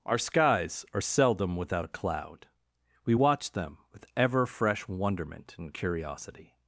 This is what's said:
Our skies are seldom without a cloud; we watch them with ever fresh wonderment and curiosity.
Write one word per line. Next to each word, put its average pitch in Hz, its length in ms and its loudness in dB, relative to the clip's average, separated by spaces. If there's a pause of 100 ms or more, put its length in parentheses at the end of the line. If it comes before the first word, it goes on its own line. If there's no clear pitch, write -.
Our 117 140 0
skies 117 640 2 (120)
are 101 60 2
seldom 98 580 2
without 87 280 -2
a 82 60 -8
cloud; 78 600 -6 (580)
we 117 80 4
watch 139 400 2
them 76 260 -6 (140)
with - 140 -20 (100)
ever 127 280 2
fresh 107 440 -2
wonderment 92 680 -4
and 80 160 -12
curiosity. - 840 -8 (120)